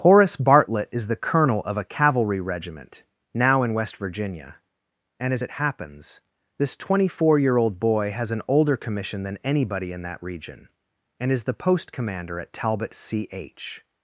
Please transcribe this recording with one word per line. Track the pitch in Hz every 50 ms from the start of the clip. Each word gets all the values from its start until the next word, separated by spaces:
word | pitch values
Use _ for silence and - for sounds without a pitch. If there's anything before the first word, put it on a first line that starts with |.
Horace | - 175 196 208 202 180 -
Bartlett | - 127 135 139 147 - - 113 104 104 _
is | - 120 107 101
the | 113 -
colonel | - - - 165 156 139 113 104
of | - 101 104
a | 104 98
cavalry | _ - - 147 147 131 127 113 104 101 95
regiment, | 90 92 90 90 85 90 78 73 64 _ - - _ _ _ _ _ _ -
now | 117 123 131 135 135
in | 127 117 110
West | 110 110 - -
Virginia; | - 101 92 85 101 104 98 92 80 67 69 76 _ _ _ _ _ _ _ _ _ _ _ _ _
and, | 123 127
as | 131 117
it | 120 - - -
happens, | 147 147 - - 85 73 73 73 73 - - - _ _ _ _ _ _ _
this | - 143 135 -
twenty | _ - - 196 196 196 180
four | - - 165 156 156
year | 147 139 135 123
old | 120 117 110 95 90
boy | 113 113 110 107 104 101
has | 101 113 120 107
an | 117 110 -
older | - 135 151 156 147 135
commission | - - 117 104 104 95 - - 98 95
than | 98 101 - -
anybody | 131 147 151 131 98 101 95 95 90
in | 90 90 87
that | 87 85 - 87
region, | 92 90 82 - - 69 - - _ _ _ _ _ _ _ _ _ _ _
and | 123 131 135
is | 123 -
the | - 117
Post | _ - 185 185 170 - -
Commander | - - 120 107 95 90 87 85 87 87
at | - _ -
Talbot | - - 110 110 107 113 - -
C | - - - - 107 104 -
H | - 95 78 67 _ - - - - - _ _ _ _